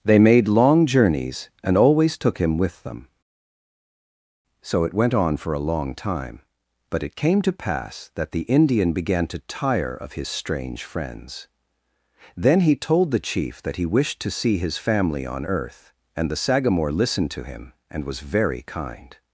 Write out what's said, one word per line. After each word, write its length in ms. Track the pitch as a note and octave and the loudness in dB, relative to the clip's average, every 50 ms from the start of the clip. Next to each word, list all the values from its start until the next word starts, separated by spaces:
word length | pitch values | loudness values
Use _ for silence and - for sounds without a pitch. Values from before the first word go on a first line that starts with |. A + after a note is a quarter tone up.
| _ | _
They 140 | G#2+ G#2+ | 6 8
made 300 | G#2 G#2+ A2 A#2 B2 G#2+ | 8 10 10 8 6 6
long 400 | G#2+ G#2 A2 B2 C3+ D#3 E3 E3 | 4 4 4 6 6 6 4 4
journeys, 600 | C3 B2+ C3 A2+ F#2 D#2 C2+ B1+ C2 B1+ - - _ _ _ - | 4 4 4 4 4 4 0 -2 -6 -8 -10 -14 _ _ _ -2
and 140 | F#2+ F#2 | 2 4
always 400 | F#2+ A#2 C#3 D3+ D#3 D#3+ D#3+ - | 6 6 6 6 4 2 0 -2
took 220 | - - B2 - - | 0 -2 -2 0 0
him 180 | F2+ E2 D#2+ | 0 0 2
with 240 | D#2+ F#2 E2+ - _ | 0 -2 -2 -4 _
them. 260 | _ - A#1+ A#1+ B1+ _ _ _ _ _ _ _ _ _ _ _ _ _ _ _ _ _ _ _ _ _ _ _ _ _ _ _ _ _ _ _ _ | _ -14 -14 -14 -16 _ _ _ _ _ _ _ _ _ _ _ _ _ _ _ _ _ _ _ _ _ _ _ _ _ _ _ _ _ _ _ _
So 200 | - - F2+ E2 | -2 0 0 0
it 120 | - E2 | 0 0
went 180 | G2+ A#2 A#2+ B2 | 0 0 2 2
on 240 | G#2+ F2+ D#2+ D2+ | 2 2 0 0
for 160 | C#2+ - E2 D2+ | -2 -2 -4 -4
a 120 | C#2+ D2 | -2 -2
long 280 | D#2+ E2 D#2 C#2+ C2+ B1+ | -2 -2 -2 -4 -6 -8
time, 480 | - - G#2+ F#2 D2 C2 B1 A1 A#1+ _ _ _ _ _ _ _ _ _ _ | -8 -6 -6 -6 -6 -6 -10 -14 -18 _ _ _ _ _ _ _ _ _ _
but 140 | - E2 - | -6 -6 -6
it 120 | - _ | -6 _
came 280 | - - D#3 F#3+ G#3 F#3 | -4 0 0 0 2 0
to 100 | F#3+ - | -2 -4
pass 560 | - - G#2 D#2 C2+ A1 - - - - _ _ | -4 -6 -4 -4 -4 -6 -10 -16 -18 -20 _ _
that 160 | E2 D#2+ - | -8 -8 -4
the 100 | - E2 | -4 -6
Indian 520 | D#2+ - B2+ D3 D#3+ C#3 B2+ G#2+ F#2 E2+ D#2 | -2 2 4 4 4 4 4 2 2 0 0
began 340 | F#2 E2 F2+ F#2 F2 E2+ | -2 -2 -2 0 0 -2
to 120 | - - D#2+ | -4 -6 -12
tire 540 | _ - - - C#3+ C3+ B2+ F#2+ C#2+ B1+ B1+ | _ -12 -10 -6 -4 -2 -2 -2 -2 -4 -8
of 200 | - G2 - - | -10 -12 -12 -10
his 140 | - C#2 | -10 -8
strange 580 | - - - - - E2 C#2 B1+ B1+ B1 B1 - | -8 -10 -10 -6 -4 -4 -4 -4 -8 -10 -10 -12
friends. 640 | - - F2 D2+ B1+ A#1 A1+ A#1+ B1+ - - - _ _ _ _ _ _ _ _ _ _ _ _ _ _ _ - - _ | -10 -8 -8 -8 -8 -10 -14 -16 -16 -18 -18 -18 _ _ _ _ _ _ _ _ _ _ _ _ _ _ _ -20 -18 _
Then 280 | F2+ F2 B2+ D#3+ F#3+ | 0 2 4 4 6
he 140 | F3+ D#3 D3 | 4 4 2
told 340 | - - - D#3+ F3 F#3 D#3 | 0 0 0 2 2 2 0
the 100 | B2+ G2 | 0 -4
chief 420 | - - - G2 D2+ A#1+ A#1 - | -4 -4 -4 -4 -4 -4 -8 -8
that 140 | - D#2 D#2+ | -8 -8 -4
he 100 | F2+ F2 | -4 -2
wished 340 | D#2+ F2+ B2 C#3+ - - _ | 0 0 0 0 -2 -6 _
to 100 | - G2+ | -8 -8
see 260 | - - - A#2+ G#2 | -8 -2 -2 0 0
his 220 | F2+ F2+ E2 - - | 0 -2 -4 -6 -4
family 480 | - A2+ A2 G#2 F#2+ E2+ D2+ C#2 C2 | -4 -2 0 0 0 0 -2 -4 -6
on 180 | B1 B1+ C2+ C#2+ | -6 -6 -6 -4
earth, 480 | F2+ G2 D#2+ B1+ A#1+ - _ _ _ _ _ _ _ _ | -4 -4 -4 -4 -8 -12 _ _ _ _ _ _ _ _
and 160 | D#2+ E2 D2 | -4 -4 -2
the 40 | D2+ | -2
sagamore 560 | - - - B2+ C#3 C3 A#2+ G2 E2+ D#2+ D2 | -4 -2 -2 -2 0 2 0 0 0 0 0
listened 380 | D2 F2 A#2+ B2 - G#2 E2+ C#2+ | 0 0 0 0 0 -2 -2 -4
to 120 | - - B1 | -4 -8 -10
him 300 | C2 B1 G#1+ A#1 B1+ _ _ _ _ | -10 -12 -14 -14 -18 _ _ _ _
and 160 | D2+ D#2 C#2+ | -10 -8 -6
was 140 | C#2 C2+ C2+ | -6 -8 -10
very 420 | C#2+ C#2 D#2+ G#2+ A2 E2 C2 B1 | -8 -2 -2 0 0 0 -4 -6
kind. 560 | B1+ - - E2 D2 B1+ A#1 - B1 B1 - _ _ _ | -10 -12 -10 -10 -10 -10 -12 -14 -18 -20 -20 _ _ _